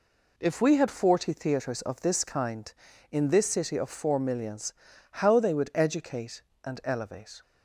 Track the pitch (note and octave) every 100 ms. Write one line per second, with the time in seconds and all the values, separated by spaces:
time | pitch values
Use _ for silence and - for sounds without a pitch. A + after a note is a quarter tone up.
0 | _ _ _ _ F3 - B3+ C#4+ C#4 -
1 | F#3 F3+ - - D#3+ C#3 C3 A#2+ - C3
2 | E3+ F#3 - C#3+ A#2+ A2 G#2 _ - -
3 | _ D3+ C#3+ F3+ G#3 F#3 D#3+ D3+ C3 -
4 | D#3 C#3 C3 B2 A2 G#2+ - _ - -
5 | _ - G3 A#3 A3 D3+ C#3 - D#3 E3
6 | - B2 A#2 - _ _ C3+ B2+ C3+ A#2+
7 | G#2+ F#2+ A2 - _ _